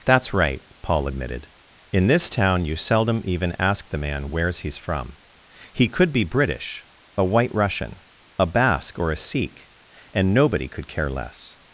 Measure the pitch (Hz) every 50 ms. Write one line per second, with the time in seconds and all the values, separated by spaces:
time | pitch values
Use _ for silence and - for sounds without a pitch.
0 | _ - 127 131 - - - 95 82 71 65 - - - - - - - 87 76
1 | 69 69 65 67 64 60 62 62 - - _ - _ _ - - - _ - 95
2 | 92 107 143 175 - - - - 101 95 92 90 87 76 80 80 - - 113 110
3 | 110 113 113 113 - 95 90 82 92 87 - - 92 95 104 - - - - 73
4 | 73 73 73 71 71 69 73 82 85 87 85 - - 78 71 - - - 82 69
5 | 62 - - - _ _ _ - - _ - - - - - - 123 113 - -
6 | 185 170 139 123 101 82 - 131 147 92 65 - - - - - - - _ _
7 | _ - - - 95 92 101 117 120 - - 107 104 98 - - - 55 - -
8 | - _ _ _ - - _ - 95 82 87 117 127 127 87 67 - - - -
9 | 85 80 78 - - - - 139 95 67 - - - - - - - - - -
10 | - - - 95 95 95 98 123 147 143 107 71 65 - - - 76 - - -
11 | 76 69 67 65 57 - - - - - - - - -